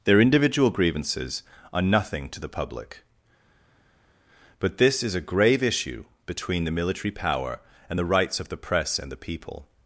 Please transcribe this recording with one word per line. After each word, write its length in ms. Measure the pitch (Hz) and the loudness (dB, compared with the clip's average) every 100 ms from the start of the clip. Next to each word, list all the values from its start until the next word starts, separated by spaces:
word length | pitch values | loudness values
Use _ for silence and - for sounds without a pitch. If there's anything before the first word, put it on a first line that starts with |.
Their 160 | - 101 | 6 6
individual 520 | 120 143 143 147 127 | 6 4 2 4 2
grievances 720 | 95 87 76 - - 64 - _ - - | 4 0 0 -6 -6 -6 -10 _ -20 -6
are 100 | 90 | -2
nothing 460 | 92 104 98 73 67 | 2 2 0 -8 -8
to 100 | - | -10
the 100 | - | -10
public; 540 | - 71 58 53 - _ _ _ _ _ _ _ _ _ _ _ _ _ _ - _ | -6 -6 -8 -14 -20 _ _ _ _ _ _ _ _ _ _ _ _ _ _ -20 _
but 180 | 95 - | -4 4
this 260 | 127 131 | 4 4
is 120 | 117 | -2
a 120 | 90 76 | -4 -2
grave 360 | 90 110 131 | 4 4 4
issue 420 | 127 - - 57 - _ - | 0 -2 -6 -10 -16 _ -12
between 380 | 87 - 90 | -10 -4 0
the 60 | 80 | 0
Military 400 | 82 85 92 104 | 0 -2 -2 -6
Power 500 | 101 87 69 64 60 _ _ - | -4 -4 -2 -4 -10 _ _ -8
and 100 | 95 | -4
the 60 | |
rights 360 | 87 95 95 - | 2 2 2 -4
of 100 | - | -8
the 80 | - | -12
Press 400 | - 87 76 - | -2 -2 -2 -6
and 120 | 67 | -10
the 140 | 65 | -12
People. 460 | - 82 - 71 71 _ | -10 -10 -10 -16 -18 _